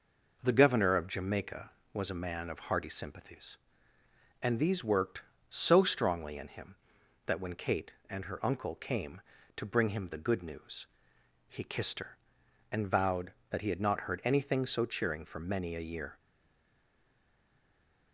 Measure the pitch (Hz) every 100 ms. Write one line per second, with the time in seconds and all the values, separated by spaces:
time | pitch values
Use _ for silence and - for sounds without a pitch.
0 | _ _ _ _ 123 120 139 123 95 92
1 | 87 - 92 101 - - - _ _ 107
2 | 95 90 87 85 85 82 - 87 78 -
3 | 73 - - - - - _ _ _ _
4 | _ _ _ _ 123 117 160 185 110 98
5 | 95 - - _ _ - - 175 190 -
6 | 107 85 76 73 73 - - - _ _
7 | _ _ - 85 92 87 - 90 - -
8 | - 98 92 92 113 131 85 85 - 120
9 | 76 71 - - - - 104 120 110 101
10 | 90 78 80 117 85 69 - - - _
11 | _ _ _ _ _ - - - - -
12 | - - _ _ _ _ _ 107 101 98
13 | 95 92 92 _ _ 104 104 87 104 101
14 | - 90 120 143 139 135 131 - 117 -
15 | 95 78 80 85 85 98 87 85 82 82
16 | 71 - _ _ _ _ _ _ _ _
17 | _ _ _ _ _ _ _ _ _ _
18 | _